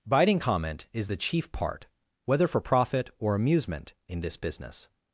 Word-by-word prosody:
Biting 180 +8 +5
comment 80 - -2
is 110 -3 -2
the 100 0 -3
chief 165 - -1
part, - - -5 0.4
whether 140 +8 +4
for - - 0
profit 125 0 +1
or 105 -2 +1
amusement, 115 - 0 0.2
in 85 -2 -6
this 85 -1 0
business. - - -3
120 Hz, 165 wpm, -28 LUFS, 95-145 Hz, 0.4 s, Biting